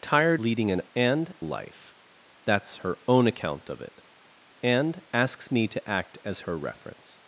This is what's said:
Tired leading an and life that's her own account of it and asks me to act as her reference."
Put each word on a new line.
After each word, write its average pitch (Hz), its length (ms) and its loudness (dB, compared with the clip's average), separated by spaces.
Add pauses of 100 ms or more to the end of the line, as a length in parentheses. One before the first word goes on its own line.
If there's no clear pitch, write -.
Tired 160 400 4
leading 110 300 2
an 92 120 0 (120)
and 139 460 2
life - 540 -10 (500)
that's 104 320 0
her - 300 -4
own 123 200 6
account 76 420 -4
of 62 120 -10
it - 200 -16 (640)
and 143 400 0 (100)
asks - 380 -2
me 113 160 2
to - 220 -8
act 95 360 -4
as 98 160 -6
her 85 160 -6
reference." - 600 -12 (100)